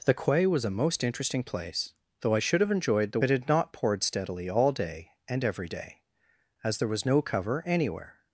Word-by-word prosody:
The 135 - +6
quay 170 +8 +3
was 155 -10 +2
a 105 - -1
most 140 +10 0
interesting 130 +1 -1
place, - - -5 0.3
though 110 - +1
I 110 - +4
should 170 - +2
have 205 0 +3
enjoyed 105 - +2
the - - 0
it 130 - +3
had 135 -2 +2
not 155 +2 +2
poured 105 -1 -1
steadily 90 -3 -2
all 120 +8 +4
day 80 - -6 0.2
and 130 0 -3
every 95 -6 -2
day, - - -11 0.6
as 110 -1 -1
there 120 - 0
was 110 -1 -2
no 135 +3 +5
cover 125 - -2
anywhere. 175 - -2
125 Hz, 210 wpm, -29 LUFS, 105-150 Hz, 0.6 s, The